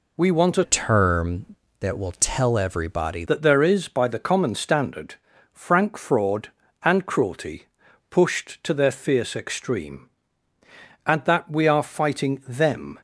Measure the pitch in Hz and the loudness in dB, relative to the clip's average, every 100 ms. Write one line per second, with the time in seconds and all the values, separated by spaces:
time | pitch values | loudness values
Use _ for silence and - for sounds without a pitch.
0 | _ - 185 165 175 185 180 - - 107 | _ 0 2 4 2 2 0 -2 2 4
1 | 92 87 85 87 - - _ _ 98 95 | 4 2 0 -4 -8 -20 _ _ -6 -6
2 | 92 - - - 123 117 95 87 82 85 | -8 -4 -4 0 0 2 0 -4 -4 -4
3 | 80 85 85 147 156 139 160 202 160 - | -6 -6 -4 0 4 4 4 0 -2 -2
4 | 123 110 - 190 151 101 - 151 127 - | -2 -2 -2 0 0 -4 0 0 0 -8
5 | 78 - _ _ _ - - 175 208 - | -16 -20 _ _ _ -20 2 2 2 -6
6 | - 123 98 104 - _ _ _ 165 190 | -2 0 0 -4 -8 _ _ _ 2 2
7 | 180 - 104 - 82 80 _ _ _ _ | 0 -2 -2 -4 -12 -14 _ _ _ _
8 | _ - 175 - - - - 147 139 - | _ 2 2 0 -10 -12 -6 0 0 0
9 | - 131 107 113 - - - 110 73 69 | 0 0 -2 -8 -8 -10 -4 -6 -6 -16
10 | _ _ _ _ _ _ _ - - _ | _ _ _ _ _ _ _ -20 -20 _
11 | - 156 - 170 - 151 156 151 - - | -2 0 0 0 0 0 2 2 -2 -4
12 | 151 139 139 135 - 123 156 82 101 71 | -4 -2 -4 -4 -8 0 0 0 -10 -14